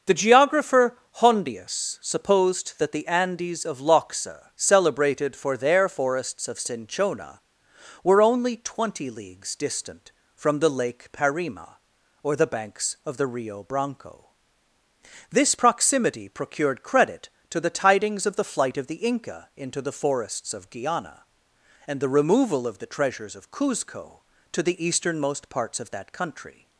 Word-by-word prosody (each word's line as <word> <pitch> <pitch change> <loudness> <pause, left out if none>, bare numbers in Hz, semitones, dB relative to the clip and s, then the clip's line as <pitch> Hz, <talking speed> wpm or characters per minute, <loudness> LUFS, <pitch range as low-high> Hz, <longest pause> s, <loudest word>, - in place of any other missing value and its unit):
The 190 - +6
geographer 255 - +6 0.2
Hondius 230 -4 +2
supposed 185 -2 +1
that 150 -1 -1
the 150 0 -6
Andes 175 -1 -1
of 155 -5 -6
Loxa, 150 -1 +1
celebrated 145 -7 +3
for 135 -1 -3
their 185 +9 +4
forests 130 -8 -3
of - - -9
cinchona, 120 - -4 0.6
were 195 +3 +6
only 245 +2 +3
twenty 215 - -5
leagues 95 -4 -10
distant - - -7 0.2
from 150 -1 0
the 160 0 +4
lake 125 -3 -6
Parima, 150 +4 -3 0.5
or 145 0 -1
the 160 - +4
banks 110 -3 -4
of 150 -5 -8
the 140 - 0
Rio 110 -5 -9
Branco. 135 +3 -7 1.0
This 255 +3 +5
proximity 235 - +3
procured - - -3
credit - - +2 0.2
to 170 - -3
the 170 +1 -1
tidings 195 +1 +3
of 200 - -1
the 210 - -1
flight 130 -6 -1
of 140 -3 -5
the 160 - -7
Inca 230 +5 -5
into 135 0 -8
the 140 0 -6
forests 140 -3 -3
of - - -14
Guiana, - - -6 0.6
and 145 -1 -6
the 140 - 0
removal 145 - +3
of 105 -5 -9
the - - -12
treasures 110 -8 -4
of 95 - -21
Cuzco 280 -5 -5 0.3
to 175 - -2
the 175 -1 -2
easternmost 155 -4 -1
parts - - -5
of - - -12
that - - -11
country. - - -10
160 Hz, 145 wpm, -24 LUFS, 135-200 Hz, 1.0 s, The